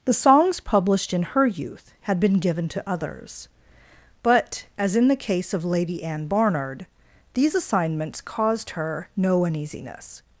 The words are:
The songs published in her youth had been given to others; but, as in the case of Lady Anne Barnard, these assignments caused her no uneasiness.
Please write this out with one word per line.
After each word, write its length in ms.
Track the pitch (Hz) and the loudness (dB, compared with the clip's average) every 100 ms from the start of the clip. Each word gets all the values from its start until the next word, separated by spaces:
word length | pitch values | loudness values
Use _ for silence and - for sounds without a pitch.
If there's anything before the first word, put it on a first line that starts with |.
The 80 | - | 0
songs 460 | - 277 277 359 349 | 2 6 6 6 0
published 540 | - 208 185 196 - | 0 2 4 0 0
in 100 | 180 | -2
her 220 | 175 269 | 0 2
youth 380 | 269 170 135 113 - _ | 0 0 -10 -12 -20 _
had 160 | - 185 | -2 2
been 200 | 202 190 | 4 4
given 280 | 175 165 170 | 2 0 -4
to 200 | - - | -6 -6
others; 580 | 175 156 - - - - _ _ _ - - _ _ | -6 -6 -10 -16 -16 -18 _ _ _ -20 -20 _ _
but, 420 | 233 240 - - - | 4 4 2 -12 -12
as 200 | - 196 | -4 0
in 140 | 208 254 | 4 4
the 60 | |
case 380 | 277 - 180 - | 2 0 -2 -2
of 100 | 180 | -4
Lady 400 | 170 175 175 180 | 0 0 0 -4
Anne 240 | 160 156 151 | -6 -6 -2
Barnard, 600 | 202 220 160 135 135 - _ _ _ _ | 2 2 0 -4 -10 -16 _ _ _ _
these 180 | - 302 | 0 0
assignments 640 | 370 - 202 165 156 156 - | 0 0 0 0 -2 -4 -8
caused 520 | - - 220 226 - | -10 -2 0 -2 -6
her 380 | - 160 151 175 | -6 -6 -6 -6
no 300 | - 185 180 | -2 2 2
uneasiness. 800 | 175 156 151 - 127 - - - _ _ | 2 -2 -6 -10 -12 -14 -16 -18 _ _